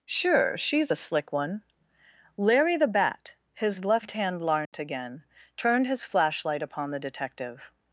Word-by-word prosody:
"Sure, 385 Hz, +7 st, +3 dB
she's 300 Hz, 0 st, +2 dB
a -, -, +2 dB
slick 150 Hz, -3 st, +1 dB
one!" 145 Hz, +9 st, -3 dB, 0.8 s
Larry 265 Hz, +12 st, +4 dB
the 305 Hz, -2 st, +4 dB
Bat, -, -, -1 dB, 0.2 s
his 205 Hz, -4 st, 0 dB
left 215 Hz, +2 st, +1 dB
hand 185 Hz, -5 st, -3 dB
larnt 155 Hz, -2 st, -2 dB
again, 135 Hz, -1 st, -8 dB, 0.3 s
turned 240 Hz, +2 st, +2 dB
his 265 Hz, -1 st, 0 dB
flashlight 155 Hz, -1 st, 0 dB
upon 145 Hz, 0 st, -7 dB
the 140 Hz, -1 st, -6 dB
detective. 135 Hz, -3 st, -8 dB
175 Hz, 145 wpm, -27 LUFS, 145-235 Hz, 0.8 s, Larry